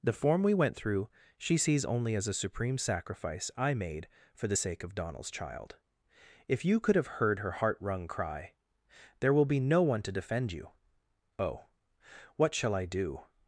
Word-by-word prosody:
The 115 - +2
form 155 +9 +3
we 205 +1 +5
went 155 - +3
through 105 0 -2 0.3
she 170 - +2
sees 150 -3 +4
only 115 -1 0
as 100 0 -1
a 100 - -1
supreme 115 +7 -2
sacrifice - - -3
I 135 +3 +1
made 85 - -5 0.3
for - - -4
the 100 -1 +2
sake 95 -3 0
of 90 +3 -11
Donal's 85 -4 -7
child. - - -10 0.7
If 130 +4 0
you 210 +5 +5
could 215 -2 +4
have 165 -7 +1
heard 105 -1 +3
her 95 -3 -3
heart 110 +2 +1
wrung 95 -3 -4
cry, - - -6 0.7
'There 135 +2 +5
will 145 0 +7
be 140 -1 +2
no 160 +7 +5
one 125 -10 +2
to 95 - -6
defend 110 +3 -2
you! 80 - -12 0.7
Oh! - - -3 0.7
What 155 +1 +4
shall 115 -9 +1
I 95 -1 -1
do!'" 95 +1 -4
115 Hz, 185 wpm, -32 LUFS, 95-145 Hz, 0.7 s, will